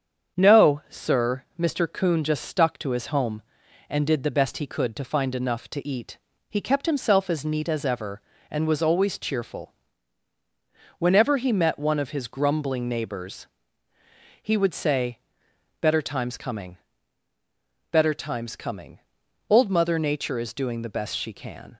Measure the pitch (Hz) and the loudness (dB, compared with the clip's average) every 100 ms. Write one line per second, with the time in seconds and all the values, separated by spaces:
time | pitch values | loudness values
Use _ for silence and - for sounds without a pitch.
0 | _ _ _ - 190 220 170 143 _ - | _ _ _ 4 8 10 8 4 _ -10
1 | - 131 120 131 _ - 165 - 170 - | 0 2 2 -2 _ -4 -2 0 -4 0
2 | 185 170 151 147 - - 160 - 143 123 | 2 2 0 -2 -2 2 2 2 -4 -4
3 | - 147 123 107 _ _ _ - _ 147 | -2 -2 0 -4 _ _ _ -20 _ -2
4 | 147 151 143 127 131 - 147 - 123 110 | 2 0 0 0 0 -2 -6 -2 -2 -4
5 | 135 147 135 123 127 117 - 151 147 127 | -4 -2 -2 -2 -2 -4 -6 -8 -6 -8
6 | - - _ _ _ 208 - 277 - 302 | -8 -18 _ _ _ -6 0 -2 0 -2
7 | - 196 - 156 151 151 156 156 139 123 | 2 2 2 -4 -2 -2 -2 -2 -2 -2
8 | 107 101 _ _ _ 151 156 156 160 175 | -6 -10 _ _ _ -4 0 2 2 2
9 | 196 - - 123 117 95 80 _ _ _ | 0 -2 -6 -6 -6 -12 -12 _ _ _
10 | _ _ _ _ _ _ _ _ - _ | _ _ _ _ _ _ _ _ -20 _
11 | 175 190 226 277 254 202 165 - 147 151 | 4 4 4 2 2 2 2 2 0 0
12 | 139 147 120 135 143 151 139 127 120 120 | -2 -6 -6 -2 0 0 -2 -4 -2 -4
13 | 110 98 92 - - _ _ _ _ _ | -4 -6 -10 -14 -20 _ _ _ _ _
14 | _ _ - _ - 220 190 - 160 135 | _ _ -20 _ -2 0 0 0 0 0
15 | 123 117 _ _ _ _ _ _ 156 156 | -2 -6 _ _ _ _ _ _ 2 2
16 | - 139 123 - 139 110 92 92 _ _ | -2 -4 -4 -6 -6 -6 -8 -16 _ _
17 | _ _ _ _ _ _ _ _ _ 160 | _ _ _ _ _ _ _ _ _ 2
18 | 156 147 147 123 117 - 131 101 73 - | 2 -2 -6 -6 -6 -8 -8 -8 -12 -20
19 | _ _ _ _ _ 214 214 185 170 165 | _ _ _ _ _ 4 4 2 2 0
20 | 151 147 - 123 117 - 127 117 113 110 | 0 -2 -2 -4 -4 -4 -4 -4 -6 -6
21 | 104 - - 101 117 82 85 | -6 -6 -8 -10 -12 -12 -16